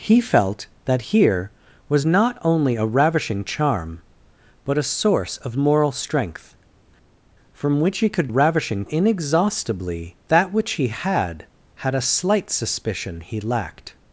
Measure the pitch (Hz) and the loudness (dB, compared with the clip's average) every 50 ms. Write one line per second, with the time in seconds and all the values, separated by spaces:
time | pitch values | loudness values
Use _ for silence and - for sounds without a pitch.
0 | - - 220 240 233 - - 123 98 95 101 - - - _ - _ - 127 127 | 4 6 4 4 4 4 2 4 4 2 -4 -8 -12 -20 _ -10 _ -2 -2 -2
1 | - - - 220 190 120 95 90 92 101 - _ _ - - - _ - 147 143 | 0 0 4 4 6 6 4 2 -2 -6 -12 _ _ -20 -20 -20 _ 0 0 2
2 | 139 160 170 190 226 247 240 - - 165 165 160 147 135 120 110 110 110 110 131 | 2 4 4 4 2 2 0 -2 0 0 2 4 2 2 2 0 0 0 2 2
3 | 147 165 160 151 - - 107 98 98 - - - 151 147 120 90 82 82 82 82 | 2 4 2 0 -2 -2 -4 -4 -4 -6 -4 -2 0 0 0 0 -4 -6 -10 -12
4 | - _ _ _ - _ _ _ _ _ _ _ _ 139 139 147 139 - - - | -16 _ _ _ -20 _ _ _ _ _ _ _ _ -2 -2 -2 -2 -2 -6 -2
5 | - 208 185 110 90 - - - - 123 113 135 143 147 147 151 151 147 127 - | 0 2 2 2 0 -4 -10 -10 -8 -6 -2 0 2 2 4 4 2 0 -2 -6
6 | - - - 147 110 82 78 - - - - _ _ _ _ _ _ _ _ _ | -8 -2 -2 -2 -2 -2 -8 -14 -20 -20 -20 _ _ _ _ _ _ _ _ _
7 | _ _ _ _ _ _ _ _ _ _ _ - - 143 143 147 151 190 196 - | _ _ _ _ _ _ _ _ _ _ _ -4 -2 0 2 2 2 0 0 0
8 | 226 208 - - 151 123 107 131 143 160 156 160 - - 107 98 101 - 151 160 | -2 0 0 -2 -2 0 2 2 2 4 2 0 -2 -2 -4 -4 -4 -2 -2 2
9 | 185 220 220 180 160 139 151 165 190 208 - - - - 107 90 92 90 85 85 | 2 2 2 0 -2 0 2 2 2 0 -2 -4 -4 -4 -4 -4 -4 -6 -6 -6
10 | 85 87 - _ _ _ 160 165 190 180 196 220 220 - - - 139 113 107 - | -8 -12 -14 _ _ _ 2 2 4 2 -2 -2 -2 -2 -4 -2 -2 -4 -4 -4
11 | - 190 196 143 95 85 82 78 - _ _ _ _ _ _ - - 135 131 135 | -4 -2 0 0 0 -2 -6 -12 -16 _ _ _ _ _ _ -6 -4 -2 -2 -2
12 | 127 - - - - 185 208 208 190 - - - 117 - - - _ 110 98 - | -2 -2 -2 -2 0 0 0 0 0 -4 -6 -6 -4 -6 -6 -4 _ -6 -6 -4
13 | - 101 85 85 85 - 113 107 101 113 120 113 92 69 - - - - - _ | -8 -8 -10 -10 -10 -6 -6 -4 -2 -2 -2 -2 -2 -6 -12 -18 -20 -20 -20 _
14 | _ _ | _ _